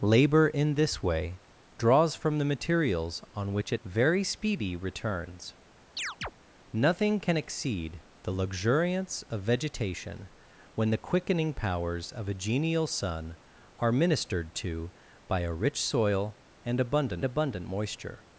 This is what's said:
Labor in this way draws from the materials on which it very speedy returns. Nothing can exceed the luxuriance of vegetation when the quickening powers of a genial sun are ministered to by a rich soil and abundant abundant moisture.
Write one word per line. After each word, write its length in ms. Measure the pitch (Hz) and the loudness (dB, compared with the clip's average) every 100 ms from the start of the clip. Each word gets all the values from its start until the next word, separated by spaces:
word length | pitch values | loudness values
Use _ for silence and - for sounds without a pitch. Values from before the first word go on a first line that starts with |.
Labor 440 | 104 113 143 156 156 | 6 6 8 6 4
in 260 | 151 151 | 2 2
this 300 | 143 151 - | 2 0 0
way 340 | 92 80 85 90 - - - - | 0 0 -2 -8 -16 -20 -20 0
draws 380 | 117 135 160 | 4 6 4
from 240 | - 156 151 | 0 -2 0
the 60 | |
materials 760 | 143 143 - 170 143 85 82 - - | 0 -2 0 0 2 0 -2 -8 -10
on 180 | - 101 | -6 -2
which 180 | 101 - | -2 -2
it 100 | 117 | -4
very 400 | 95 95 135 185 | -2 2 2 2
speedy 540 | 190 - 214 190 98 87 | -2 -4 -2 -2 -2 -4
returns. 760 | 92 - 113 92 85 90 - - - - - - - 831 - - - - - | -6 -4 -4 -4 -6 -12 -16 -18 -20 -20 -16 -10 -10 -10 -12 -14 -20 -20 -8
Nothing 460 | 110 139 175 208 214 | 2 2 2 2 2
can 180 | - 160 | 0 0
exceed 640 | - - 139 95 80 80 - - | -2 -6 -4 -2 -4 -10 -18 -10
the 80 | - | -4
luxuriance 920 | 95 95 92 107 143 175 185 190 - - | -2 -2 0 2 4 2 0 -4 -10 -8
of 100 | 110 | -4
vegetation 880 | 98 123 151 - 101 92 - 90 95 - - - - - | 0 0 0 -2 -4 -4 -8 -12 -14 -18 -20 -20 -8 0
when 160 | 110 | 2
the 60 | 95 | 2
quickening 560 | - 180 - 170 160 | 2 0 2 0 0
powers 580 | 139 107 87 85 85 85 | -2 -2 0 -2 -4 -6
of 160 | - 101 | -6 -4
a 80 | 98 | -4
genial 500 | 98 127 160 165 160 | 0 0 2 0 -2
sun 480 | - 95 82 80 82 - - - - | -2 -2 -4 -6 -12 -18 -20 -20 -2
are 120 | 117 | 2
ministered 640 | 123 175 156 - 92 82 | 4 4 2 0 -2 -2
to 380 | - 92 82 82 - - - - | -6 -4 -4 -6 -12 -20 -20 -4
by 120 | 92 | -2
a 120 | 85 | 0
rich 300 | 82 120 - | 0 -2 -2
soil 540 | - 131 104 98 104 - - - | -2 2 2 2 -2 -8 -20 -10
and 160 | 120 123 | -4 -2
abundant 460 | 120 147 135 87 | 2 0 0 -2
abundant 440 | 127 127 151 101 87 | -2 0 -2 -4 -4
moisture. 560 | 95 107 - 87 85 - | -4 -4 -6 -10 -12 -18